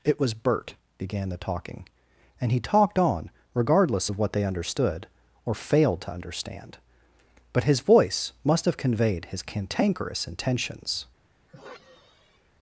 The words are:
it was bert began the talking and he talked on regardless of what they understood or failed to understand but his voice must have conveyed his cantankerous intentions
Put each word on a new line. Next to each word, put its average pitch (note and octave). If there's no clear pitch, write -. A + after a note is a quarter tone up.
it D3
was B2+
bert -
began F#2+
the F2+
talking -
and A#2
he B2
talked G3+
on G#2+
regardless B2
of G2
what G#2
they G2+
understood F2+
or A2
failed C3+
to -
understand -
but C#3+
his C#3+
voice -
must D#3+
have E3+
conveyed A2+
his -
cantankerous -
intentions -